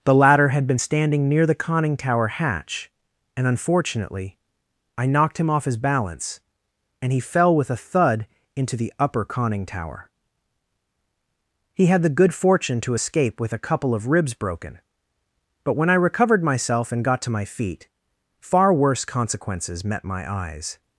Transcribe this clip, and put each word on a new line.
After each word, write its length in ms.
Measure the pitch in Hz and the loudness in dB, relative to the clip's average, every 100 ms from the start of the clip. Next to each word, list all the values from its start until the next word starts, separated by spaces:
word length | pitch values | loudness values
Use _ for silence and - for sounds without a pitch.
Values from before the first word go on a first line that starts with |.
The 120 | - | 4
latter 320 | 135 139 143 143 | 6 8 6 4
had 180 | 143 | 2
been 140 | 131 123 | 0 -2
standing 500 | - 151 151 147 139 | -2 -2 0 2 2
near 180 | 151 | 2
the 140 | 160 156 | 2 0
conning 380 | - 165 156 147 | -2 0 0 -2
tower 320 | 135 117 110 | -2 0 0
hatch, 600 | - 160 85 - - - _ _ _ _ | -2 -4 -4 -8 -12 -14 _ _ _ _
and 100 | - | -4
unfortunately 920 | 127 123 - 175 - 117 98 95 95 _ _ _ _ _ _ - | -2 -2 0 0 0 -6 -6 -8 -10 _ _ _ _ _ _ -4
I 100 | 127 | 0
knocked 320 | 143 156 - | 2 2 0
him 100 | 160 | -2
off 160 | 151 | 0
his 120 | 139 113 | -2 -2
balance, 600 | 139 139 95 80 - - _ _ _ _ _ _ | 0 -2 -2 -8 -12 -12 _ _ _ _ _ _
and 100 | 127 | -2
he 80 | 131 | -2
fell 340 | - 170 175 | 0 2 4
with 160 | 160 131 | 4 0
a 80 | 120 | -6
thud 480 | - 185 165 110 107 _ _ | -2 2 2 0 -6 _ _
into 220 | - 131 113 | -6 -4 -4
the 160 | 113 - | -6 -4
upper 260 | 143 120 | -2 -2
conning 400 | 98 - 117 101 | -4 -4 -4 -4
tower. 440 | 92 95 80 - - _ _ _ _ _ _ _ _ _ _ _ _ _ _ _ _ | -6 -8 -10 -12 -18 _ _ _ _ _ _ _ _ _ _ _ _ _ _ _ _
He 140 | - 180 | 2 4
had 160 | 185 | 4
the 60 | 165 | 2
good 240 | 135 185 | 4 2
fortune 460 | - 185 190 - 120 | 4 2 2 0 -4
to 140 | 127 | -2
escape 480 | 117 - 160 123 - | -2 0 0 0 -2
with 120 | 113 | -6
a 60 | 113 | -6
couple 360 | - 156 135 | -4 -2 0
of 120 | 113 113 | -2 2
ribs 280 | 170 147 | 0 0
broken, 440 | 113 98 85 76 - _ _ _ _ _ _ _ _ | -4 -6 -6 -10 -16 _ _ _ _ _ _ _ _
but 140 | - 127 | -4 0
when 120 | 165 | 2
I 160 | 185 | 4
recovered 380 | 175 - 233 220 | 2 2 4 4
myself 480 | 160 127 - 120 117 | 2 -2 0 -2 0
and 140 | 120 | -2
got 160 | 120 127 | 0 -2
to 80 | - | -2
my 140 | 107 | -4
feet, 420 | 98 - 101 80 - _ _ _ _ _ | -6 -6 -6 -6 -16 _ _ _ _ _
far 320 | - 180 190 | 0 2 4
worse 320 | 165 139 131 | 4 2 0
consequences 800 | - 123 113 - - 90 - 87 | -4 -4 -4 -4 -6 -6 -6 -6
met 180 | 101 107 | -4 -6
my 260 | 95 92 85 | -6 -8 -6
eyes. 500 | 98 85 76 - - _ | -6 -6 -10 -12 -14 _